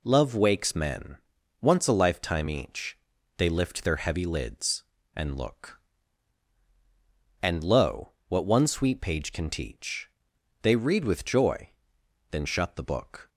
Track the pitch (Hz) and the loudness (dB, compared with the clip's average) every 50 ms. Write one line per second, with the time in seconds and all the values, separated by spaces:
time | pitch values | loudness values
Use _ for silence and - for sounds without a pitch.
0 | _ 117 127 139 151 131 117 107 104 104 104 - - - - 82 78 73 64 - | _ 4 4 4 4 4 4 4 4 4 4 2 -2 -4 -2 -2 -2 -2 -4 -6
1 | - - - - _ _ _ _ _ _ _ _ - 139 180 185 - - 117 95 | -10 -16 -18 -20 _ _ _ _ _ _ _ _ 2 4 4 4 4 2 4 4
2 | 92 90 85 - - - 85 78 76 78 76 71 - - _ - - - - _ | 4 4 2 0 -4 -2 -2 -2 -2 -2 -4 -6 -8 -10 _ -12 -12 -12 -14 _
3 | _ _ _ _ _ _ _ - 87 85 82 85 90 - - - - 87 80 76 | _ _ _ _ _ _ _ 0 0 2 2 0 0 -2 -4 -4 -2 -2 -2 0
4 | - 87 78 90 90 85 82 76 64 58 - _ - - - - _ _ _ _ | -2 -4 -2 -2 -4 -2 -4 -4 -4 -6 -8 _ -4 -4 -4 -4 _ _ _ _
5 | _ _ _ - 78 73 139 - - - - _ - - - _ _ _ _ _ | _ _ _ -6 -4 -4 -4 -6 -6 -8 -10 _ -20 -20 -20 _ _ _ _ _
6 | _ _ _ _ _ _ _ _ _ _ _ _ _ _ _ _ _ _ _ _ | _ _ _ _ _ _ _ _ _ _ _ _ _ _ _ _ _ _ _ _
7 | _ _ _ _ _ _ _ _ - 92 85 82 78 90 110 131 101 67 - - | _ _ _ _ _ _ _ _ -2 -2 0 0 2 4 4 4 4 2 0 -8
8 | 85 - _ _ _ _ 92 92 82 95 110 123 147 151 - - 135 131 123 - | -14 -18 _ _ _ _ -2 -2 2 2 4 4 4 2 0 0 -2 -2 -2 -2
9 | - 92 80 76 - - - - 82 76 - - 73 - - _ - - - - | -4 -2 -2 -2 -4 -6 -6 -6 -6 -6 -6 -8 -10 -10 -12 _ -12 -10 -10 -10
10 | - _ _ _ _ _ _ _ _ _ _ _ - 110 117 117 113 139 190 214 | -12 _ _ _ _ _ _ _ _ _ _ _ 2 2 2 4 2 0 -2 0
11 | 156 107 - - - - - 127 131 90 - - - _ _ _ _ _ _ _ | 0 0 -2 -2 -2 0 2 2 2 2 0 -4 -10 _ _ _ _ _ _ _
12 | _ _ _ _ _ _ - 76 73 - - 90 87 - _ - 71 - 71 62 | _ _ _ _ _ _ -6 -6 -4 -4 -2 -2 -4 -4 _ -12 -8 -6 -6 -6
13 | - _ - - - _ _ | -8 _ -20 -20 -20 _ _